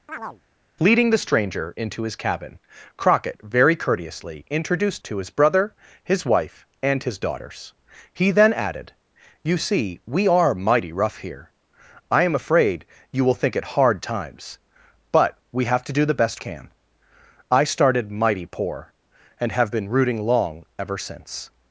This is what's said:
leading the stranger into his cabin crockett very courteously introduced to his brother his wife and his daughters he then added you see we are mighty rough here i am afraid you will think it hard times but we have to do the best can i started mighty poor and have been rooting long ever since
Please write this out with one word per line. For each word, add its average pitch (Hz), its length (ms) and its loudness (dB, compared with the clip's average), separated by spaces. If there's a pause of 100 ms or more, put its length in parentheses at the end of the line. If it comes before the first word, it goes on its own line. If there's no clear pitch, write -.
(800)
leading 226 280 2
the 220 80 2
stranger 95 580 -2
into 110 280 -6
his 110 120 -6
cabin 85 420 -6 (380)
crockett - 480 0
very 123 320 4
courteously 85 760 -6
introduced 165 540 -2
to - 180 -8
his 98 140 -6
brother 175 440 2 (300)
his 190 220 -2
wife 95 400 0 (160)
and 135 200 0
his 110 160 -4
daughters - 540 -8 (400)
he 190 200 0
then 208 200 6
added 95 400 -4 (520)
you 165 120 2
see 120 500 -2
we 185 220 0
are 175 260 4
mighty 95 380 2
rough 98 280 -2
here 73 320 -12 (580)
i 139 140 4
am 170 120 0
afraid 123 500 2 (260)
you 131 120 0
will 127 160 2
think 127 160 0
it - 240 -2
hard 120 220 4
times 90 560 -8 (520)
but 139 280 4 (160)
we 123 100 0
have 123 220 0
to 139 80 -8
do 147 100 2
the 143 160 0
best 113 220 0
can - 340 -12 (800)
i 135 140 4
started 127 460 2
mighty 104 340 0
poor 87 480 -6 (480)
and 117 120 -2
have 113 180 2
been 104 180 -4
rooting 120 320 0
long 101 460 0 (100)
ever 98 220 -6
since - 500 -14 (220)